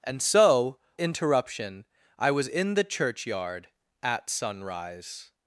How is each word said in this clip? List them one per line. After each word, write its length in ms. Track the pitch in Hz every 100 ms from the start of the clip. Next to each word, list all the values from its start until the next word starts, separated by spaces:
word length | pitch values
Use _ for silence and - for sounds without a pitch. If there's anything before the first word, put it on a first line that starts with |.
And 180 | - 131
so, 580 | - 208 208 127 127 131 _ -
interruption, 840 | 170 160 156 135 - - 104 95 - _ _ _
I 140 | 135
was 160 | 143 131
in 260 | 165 196
the 100 | 202
churchyard 840 | 196 - 135 113 120 98 90 90 - _ _ _
at 280 | 123 117 -
sunrise. 1000 | - 113 101 98 87 87 87 - - - _